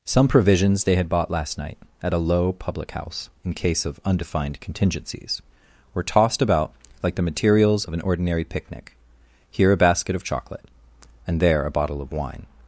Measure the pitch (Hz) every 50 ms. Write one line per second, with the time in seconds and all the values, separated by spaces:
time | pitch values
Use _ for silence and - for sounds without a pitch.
0 | _ - - 127 135 131 - 135 95 98 98 87 95 101 98 95 - 98 92 92
1 | 90 82 87 85 82 - 85 80 76 - - - 73 76 - _ - _ _ _
2 | - 90 87 85 82 82 87 87 90 92 90 _ - - - 80 78 - - -
3 | - - - - - - _ _ _ 90 - - - 90 82 - - 78 71 -
4 | _ 95 92 85 - - - 80 73 71 71 - - - 80 - 98 92 90 80
5 | - - - - - - - - _ _ _ _ _ _ _ _ _ _ _ 92
6 | 87 - - 107 110 117 - - 135 107 92 78 76 - _ _ - _ - -
7 | - 90 - - 87 85 78 - - 107 104 107 107 104 107 101 - - 80 85
8 | - 95 90 85 90 87 85 82 80 - - - - - - - - - _ _
9 | _ _ _ _ _ _ _ _ _ _ - - 95 95 101 85 90 87 87 -
10 | - - 92 90 - - - 64 - - - - - _ _ _ - _ _ _
11 | - - _ _ - - 85 80 90 87 80 76 69 76 - 76 73 73 73 71
12 | 69 67 76 76 71 64 - - - - _ - -